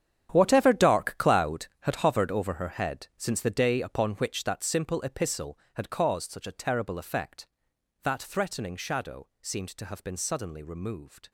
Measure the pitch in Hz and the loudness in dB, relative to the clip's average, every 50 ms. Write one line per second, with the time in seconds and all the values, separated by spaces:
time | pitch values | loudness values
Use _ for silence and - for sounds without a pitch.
0 | _ _ _ _ _ - - 165 185 185 269 269 - 262 240 - 185 156 113 101 | _ _ _ _ _ 2 6 6 6 8 6 8 8 6 6 8 6 6 6 4
1 | - - - _ - 156 113 95 82 76 80 - - _ _ _ - 147 - - | 2 -2 -6 _ 4 6 6 6 4 2 -2 -6 -10 _ _ _ -4 -4 -2 2
2 | - 160 - 113 98 87 95 107 92 95 87 - 90 85 - - 101 80 71 - | 2 2 4 4 0 2 0 -2 -2 -2 -4 -4 -6 -6 -4 -4 -4 -4 -4 -8
3 | - _ _ _ - - 113 - - 120 101 - 123 123 120 127 117 92 _ - | -14 _ _ _ -4 -4 -4 0 -2 -2 0 2 2 2 2 0 -4 -4 _ 0
4 | 110 107 101 - 131 - - - - - 95 - - - - 165 160 - 170 - | 0 0 0 -2 -4 -4 -4 -6 -4 -4 -4 -4 -4 -2 -2 -2 -2 -2 -4 -4
5 | - 135 _ - 175 - - - 82 71 73 _ _ _ _ - 104 - - - | -4 -8 _ -4 -4 -4 -2 -6 -8 -10 -12 _ _ _ _ -10 -8 -8 -2 0
6 | 170 147 101 85 - - - 98 - 98 - - - 135 123 120 107 - 90 85 | 2 2 2 -2 -6 -10 -12 -12 -14 -14 -14 -6 -2 -2 0 0 -2 -4 -6 -8
7 | - - - 120 82 - _ - - _ _ _ _ _ _ _ _ _ _ _ | -6 -4 -4 -4 -4 -4 _ -20 -20 _ _ _ _ _ _ _ _ _ _ _
8 | _ 139 135 127 - - - 196 202 175 - - 110 90 90 90 - - 156 131 | _ -4 -4 -4 -8 -6 -2 -2 -2 -2 -4 -8 -8 -8 -8 -10 -6 -4 -4 -4
9 | 113 76 65 65 - _ _ _ - - - 101 92 90 - - 110 87 101 - | -4 -8 -14 -14 -16 _ _ _ -10 -6 -6 -6 -6 -8 -10 -12 -10 -10 -10 -10
10 | _ 98 92 90 - - 165 139 110 85 78 76 76 80 85 85 92 113 110 80 | _ -8 -6 -6 -4 -4 -4 -6 -6 -8 -10 -12 -10 -10 -8 -6 -6 -6 -6 -8
11 | 73 71 - - - - | -12 -16 -20 -20 -20 -20